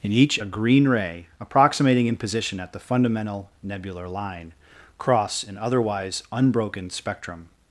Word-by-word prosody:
In 100 Hz, -, -3 dB
each 135 Hz, +7 st, +5 dB
a 105 Hz, -, -7 dB
green 115 Hz, +8 st, +4 dB
ray, 90 Hz, -9 st, -1 dB
approximating 135 Hz, -3 st, +4 dB
in 115 Hz, 0 st, -1 dB
position 110 Hz, -3 st, -4 dB
at 90 Hz, -, -11 dB
the -, -, -13 dB
fundamental 110 Hz, -5 st, -1 dB
nebular 95 Hz, -2 st, -10 dB
line, 90 Hz, -3 st, -9 dB, 0.5 s
cross -, -, +1 dB
an 100 Hz, -1 st, -14 dB
otherwise 105 Hz, -5 st, -2 dB
unbroken 115 Hz, -6 st, 0 dB
spectrum. 85 Hz, -1 st, -9 dB
105 Hz, 140 wpm, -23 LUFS, 95-120 Hz, 0.5 s, each